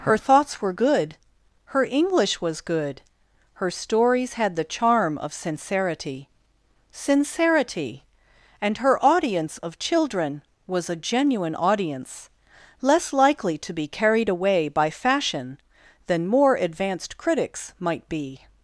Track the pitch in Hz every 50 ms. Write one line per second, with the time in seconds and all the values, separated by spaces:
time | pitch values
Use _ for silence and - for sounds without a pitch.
0 | - 240 220 214 - - 269 277 294 - - - - 190 185 - 226 277 302 208
1 | 151 156 - _ _ _ _ _ _ _ _ _ _ - - 277 254 - 226 285
2 | 330 392 370 330 208 190 - - - 165 160 - - - 170 160 147 143 139 -
3 | _ _ _ _ _ _ _ _ _ _ _ - 196 180 - - - - 220 220
4 | 233 247 247 254 254 247 - 226 226 202 175 160 156 - - - 240 233 233 233
5 | 196 160 151 - - 151 - - - 175 156 - - - 202 190 190 180 156 -
6 | - 151 135 131 139 _ _ _ _ _ _ _ _ _ _ _ _ _ _ -
7 | - - 277 285 285 - - - 330 330 330 311 247 - - 180 147 113 107 -
8 | _ _ _ _ _ _ _ _ _ _ _ _ - 208 214 - 233 269 247 -
9 | - 269 320 359 320 254 196 170 156 156 - - - 170 160 _ - - 339 330
10 | 320 262 - 185 160 143 143 147 _ _ _ _ _ - 185 180 170 - 175 165
11 | - - 233 247 285 285 262 208 175 160 156 - 165 185 214 202 196 156 143 131
12 | 127 - - - - _ _ _ _ _ _ - - - _ _ - 262 294 349
13 | - - - 269 269 277 294 - - 185 156 147 - - 175 165 151 147 - -
14 | 220 214 220 226 226 208 185 170 185 196 196 175 156 147 143 156 151 156 - -
15 | - 247 269 285 - - - 147 123 127 135 - _ _ _ _ _ - _ _
16 | _ - 175 170 170 185 226 269 285 269 254 - 185 170 165 - 196 196 190 175
17 | - - - - - 330 330 254 165 - - - - - - _ 175 170 - 120
18 | _ _ 165 156 143 135 135 - - _ _ _